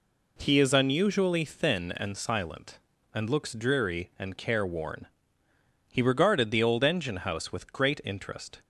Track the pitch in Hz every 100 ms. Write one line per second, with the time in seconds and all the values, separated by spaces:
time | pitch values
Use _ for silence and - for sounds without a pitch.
0 | _ _ _ - - 143 135 139 135 147
1 | 208 196 185 170 156 - 165 98 87 -
2 | 101 98 - 113 85 - - - _ _
3 | _ 113 107 147 - 113 117 139 101 85
4 | 87 _ 95 92 - 113 95 82 78 -
5 | - _ _ _ _ _ _ _ _ -
6 | 123 127 185 185 107 110 117 117 139 180
7 | 135 92 95 82 - 90 - - 135 151
8 | - 98 - - - -